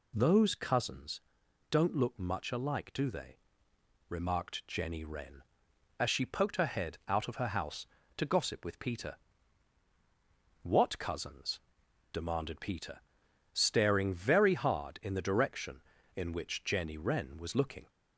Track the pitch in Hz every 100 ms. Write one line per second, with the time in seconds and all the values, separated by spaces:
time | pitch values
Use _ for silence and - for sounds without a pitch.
0 | _ 107 131 202 214 - - 127 - 67
1 | 69 - _ _ _ _ _ 151 165 156
2 | 123 - 90 92 - 123 139 127 - -
3 | 139 82 64 - _ _ _ _ _ _
4 | _ 87 90 87 - - - - 82 80
5 | 78 76 69 71 _ _ _ _ _ _
6 | 123 - 131 - 202 - 156 - 82 -
7 | - 98 - - 120 98 76 - - _
8 | _ - 143 185 - - 85 - 123 117
9 | 78 - _ _ _ _ _ _ _ _
10 | _ _ _ _ _ _ 87 120 240 -
11 | - 78 - 67 - - _ _ _ _
12 | _ 85 82 82 78 80 - 85 - 69
13 | _ _ _ _ _ - - 120 104 101
14 | 98 87 101 175 208 170 139 80 71 -
15 | 101 95 92 101 135 - - 67 _ _
16 | _ - 85 85 - - - 98 82 78
17 | 87 147 76 80 85 117 139 - - _
18 | _